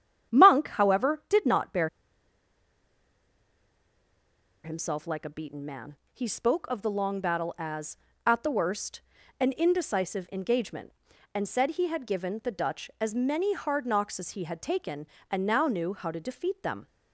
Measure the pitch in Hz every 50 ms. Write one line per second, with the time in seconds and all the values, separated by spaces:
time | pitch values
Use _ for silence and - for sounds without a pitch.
0 | _ _ _ _ _ _ - 254 349 403 269 269 294 - - - 208 196 190 190
1 | 220 285 311 302 _ _ 381 427 415 262 196 160 - - - 185 165 160 _ _
2 | _ _ _ _ _ _ _ _ _ _ _ _ _ _ _ _ _ _ _ _
3 | _ _ _ _ _ _ _ _ _ _ _ _ _ _ _ _ _ _ _ _
4 | _ _ _ _ _ _ _ _ _ _ _ _ - 160 156 165 - 180 151 151
5 | - 170 160 156 - 147 147 - 160 147 - 147 143 147 135 127 113 135 147 _
6 | _ _ _ - 254 214 - - - 233 294 349 - - 254 208 196 220 202 202
7 | 196 196 196 196 185 180 170 170 170 170 - - 165 156 156 156 156 - - _
8 | _ _ _ _ _ 226 233 233 - 311 269 214 165 175 208 - - - - -
9 | _ _ _ _ - - _ _ 262 269 269 - 330 349 359 370 - - 220 190
10 | 190 - - 196 175 - - 190 185 - 240 254 214 - - - - - _ _
11 | _ _ - _ - _ _ 208 208 196 - 247 262 294 320 - 349 330 320 320
12 | 254 214 202 180 180 180 202 220 - 247 196 - 160 139 156 - - - _ _
13 | 220 220 208 240 247 269 294 320 370 415 392 - - 302 285 294 233 247 220 202
14 | 208 - - - 185 - - 208 175 151 170 170 - - 359 370 - - 151 143
15 | 156 _ - - - _ - 190 190 202 220 254 320 302 220 175 165 175 202 -
16 | - 165 160 165 160 247 262 - - 359 - _ - 165 107 101 - _ _ _
17 | _ _